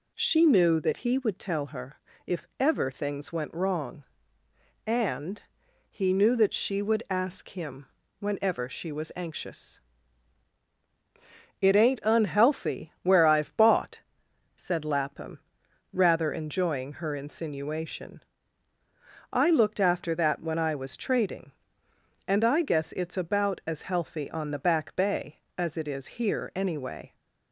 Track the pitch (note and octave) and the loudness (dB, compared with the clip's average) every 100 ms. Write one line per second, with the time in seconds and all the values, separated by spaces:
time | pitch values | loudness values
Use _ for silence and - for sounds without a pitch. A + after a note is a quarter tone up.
0 | _ - - D#4 E4 G#3 F3 D#3+ C#3+ - | _ -8 0 4 6 6 6 4 0 -2
1 | A#3+ C4 A#3+ F#3 - D#3+ C#3+ C3 B2+ - | -2 0 -2 -4 -4 -4 -4 -8 -10 -14
2 | _ _ - E3+ _ _ C4+ A3+ C3+ - | _ _ -4 -4 _ _ 0 2 -2 -2
3 | D3 C#3+ - E3 D3+ E3 F#3+ F3 C3 C#3+ | -4 -4 -6 -6 -6 -2 -2 -2 -4 -10
4 | - _ _ _ _ _ _ _ - A#3 | -20 _ _ _ _ _ _ _ -2 0
5 | G3 C3 D3+ G#3 _ _ _ _ _ _ | 0 -2 -6 -8 _ _ _ _ _ _
6 | F#3+ F#3+ G#3+ B3 G#3 - - G3 G3+ G#3+ | 0 4 4 4 2 0 -4 -2 0 -2
7 | - F#3 F#3 - - F#3+ D#3 C3+ C#3 _ | -2 -2 -2 -8 -12 -8 -8 -10 -16 _
8 | _ _ G3+ G#3 F#3+ F3 B2+ - E3 D3 | _ _ -4 -2 -2 -2 -6 -6 -6 -6
9 | D3+ - E3+ - - - - - _ _ | -6 -6 -6 -6 -10 -12 -18 -20 _ _
10 | _ _ _ _ _ _ _ _ _ _ | _ _ _ _ _ _ _ _ _ _
11 | _ _ _ - _ _ G3 G3 A#3 C4 | _ _ _ -20 _ _ 4 6 4 2
12 | A3 A3+ G3+ D#3 B3 - D#3+ C3+ D#3+ _ | 2 2 2 4 4 4 -4 -6 -10 _
13 | F3 F#3+ D#3+ D3+ D3 - A3 D#3+ - - | 4 6 6 4 0 4 6 4 0 -18
14 | _ _ _ _ _ _ - E3 D3+ C#3+ | _ _ _ _ _ _ -4 -4 0 -2
15 | C#3 - - D3+ _ _ _ _ _ F#3 | -2 -8 -12 -14 _ _ _ _ _ 2
16 | F3+ E3 D#3 C3 D#3 F#3+ F3 C#3 C3 A#2+ | 4 4 0 -2 -4 -2 0 -2 -6 -6
17 | D#3+ C#3+ D3 - D#3 C#3+ C#3+ D#3 D#3+ - | -4 -4 -8 -8 -6 -6 -4 -4 -6 -10
18 | C3 - _ _ _ _ _ _ _ _ | -12 -14 _ _ _ _ _ _ _ _
19 | - - - - D#4 D#4 G#3 - F#3 F3 | -20 -20 -6 0 4 4 4 4 2 2
20 | E3+ E3 D#3+ C#3+ D#3+ D#3+ D#3+ D3 C3+ - | -2 0 0 0 -2 0 0 -2 -6 -8
21 | - B3+ F#3+ C3 C3+ _ _ _ _ _ | -2 0 0 -4 -14 _ _ _ _ _
22 | _ _ - G3+ A3+ D4+ D4 D#3+ - - | _ _ -2 2 4 2 2 0 0 -6
23 | F3 F#3+ E3+ G3+ G3+ G3 - D#3 - F3+ | -4 -4 -2 0 0 -2 -6 -8 -2 -2
24 | E3 D#3+ D3 D#3+ D3 D3 F3+ D#3+ - - | -2 -6 -6 -4 -4 -2 2 0 -2 -2
25 | G3 D3 C#3 - _ - F3 D#3+ D3+ C#3 | 0 -2 -6 -16 _ -4 -4 -2 -4 -6
26 | - - A3+ C3+ B2 - G3 D3+ B2+ D#2 | -8 -4 -2 -2 -4 -4 -2 -2 -6 -8
27 | - _ _ _ _ | -12 _ _ _ _